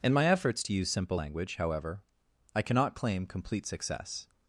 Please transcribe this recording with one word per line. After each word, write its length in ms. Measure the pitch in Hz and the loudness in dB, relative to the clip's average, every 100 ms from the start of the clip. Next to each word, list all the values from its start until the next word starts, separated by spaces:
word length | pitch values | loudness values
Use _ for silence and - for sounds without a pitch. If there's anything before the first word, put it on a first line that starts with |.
In 100 | 123 | 4
my 120 | 143 | 4
efforts 380 | 160 185 131 113 | 6 4 4 0
to 120 | - | 0
use 160 | 98 92 | 0 0
simple 280 | - 92 | -2 0
language, 420 | 90 73 78 95 - | 0 -2 -4 -6 -2
however, 460 | 85 78 80 101 _ _ _ _ _ | -2 0 -4 -8 _ _ _ _ _
I 100 | 107 | -2
cannot 340 | - 127 139 - | 2 2 2 0
claim 300 | 120 95 92 | -2 -2 -2
complete 380 | 95 - 104 | -6 -4 -4
success. 640 | - 82 - 73 - - - _ | -4 -8 -4 -6 -6 -12 -12 _